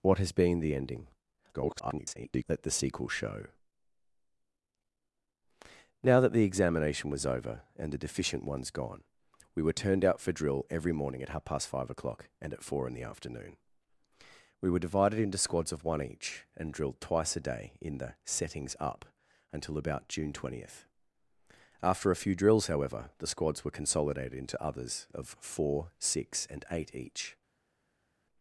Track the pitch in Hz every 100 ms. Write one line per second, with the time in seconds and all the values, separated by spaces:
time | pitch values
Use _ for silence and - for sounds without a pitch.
0 | 95 92 92 - 87 87 78 69 67 60
1 | 73 _ _ _ _ - 69 - - 76
2 | - - 60 65 - 80 - - 69 -
3 | 60 - 53 50 50 _ _ _ _ _
4 | _ _ _ _ _ _ _ _ _ _
5 | _ _ _ _ _ _ - - _ _
6 | 131 127 127 117 104 92 90 82 76 73
7 | 73 71 69 62 60 58 - - 78 71
8 | 78 - - - - 69 64 - 60 50
9 | _ _ _ _ - - 78 - 98 95
10 | 95 - - 80 76 69 - 82 85 78
11 | 71 64 65 73 - 71 - 65 64 65
12 | 64 53 - _ 78 - - 71 64 62
13 | 58 53 62 60 67 - _ _ _ _
14 | _ _ - - _ _ 92 87 82 98
15 | 101 110 104 95 - 85 80 80 82 78
16 | 65 - - - - - 80 71 71 -
17 | - 82 78 82 71 58 50 - 82 67
18 | 64 - - - 80 76 69 - 76 -
19 | - _ _ _ _ 76 - 76 73 73
20 | - - 78 71 65 62 50 - - _
21 | _ _ _ _ _ - - _ 90 95
22 | 98 90 101 92 101 110 - 76 67 57
23 | 64 _ 82 - 78 73 - - 73 80
24 | 73 69 64 65 65 - 76 69 62 -
25 | - - - - - - 73 73 85 _
26 | - - - - - 71 - 85 76 65
27 | 62 - - - _ _ _ _ _ _
28 | _ _ _ _